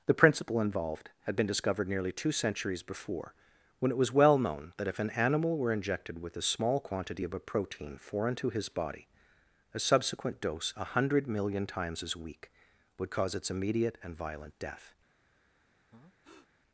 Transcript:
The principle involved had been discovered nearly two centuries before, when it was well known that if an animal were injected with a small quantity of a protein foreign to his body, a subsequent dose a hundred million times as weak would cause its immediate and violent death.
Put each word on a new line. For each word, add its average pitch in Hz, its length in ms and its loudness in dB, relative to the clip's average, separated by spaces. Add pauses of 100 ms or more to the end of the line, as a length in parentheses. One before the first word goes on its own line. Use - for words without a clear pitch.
The 139 60 6
principle 123 480 6
involved 92 500 -2 (140)
had 101 100 -2
been 110 100 4
discovered 98 420 0
nearly 92 240 -2
two - 200 -2
centuries 101 500 -2
before, - 540 -8 (440)
when 127 120 2
it 120 60 -2
was 123 140 4
well 143 280 8
known 80 380 -2
that 101 100 -2
if 95 100 -2
an 107 140 -2
animal 151 460 0
were 123 140 0
injected 92 500 -4
with 85 140 -10
a 85 60 -6
small 120 380 0
quantity 92 440 -4
of 82 100 -4
a 92 60 -6
protein 73 580 -4
foreign 113 380 -2
to 127 140 -2
his 101 200 -4
body, 78 400 -6 (640)
a 113 60 -6
subsequent - 600 0
dose 82 360 -4
a 98 100 -6
hundred 139 420 2
million 101 380 -2
times 85 360 -6
as 85 140 -6
weak 80 340 -14 (480)
would 92 120 -4
cause 95 260 -2
its - 140 -6
immediate 107 520 0
and 85 140 -10
violent 78 420 -10
death. - 380 -12 (1800)